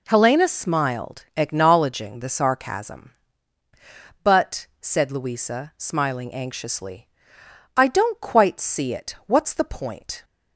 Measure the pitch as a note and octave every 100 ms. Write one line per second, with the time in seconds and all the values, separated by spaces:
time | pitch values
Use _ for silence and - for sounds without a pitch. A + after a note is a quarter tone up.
0 | - A3 A3+ D4+ F4+ - - E3 C#3 A#2+
1 | - - _ - D3+ D#3 D#3+ E3+ C#3+ -
2 | G#2 A#2 B2+ - C3+ C3 - G2+ G#2 C2+
3 | - _ _ _ _ _ _ _ - -
4 | - _ G3+ F#3+ - - - _ - F3
5 | C#3 C3+ B2+ A#2+ - A#2+ D3 _ - D#3
6 | C#3 B2+ B2 C3 B2+ - A#2+ - F#2+ F#2+
7 | _ _ _ - - - _ - C4 F#4
8 | A#4 G#4+ - A#3 G3 - - - C3 G#2
9 | - - - C4 D4+ - D#4 - B2+ G#2
10 | - - _ _ _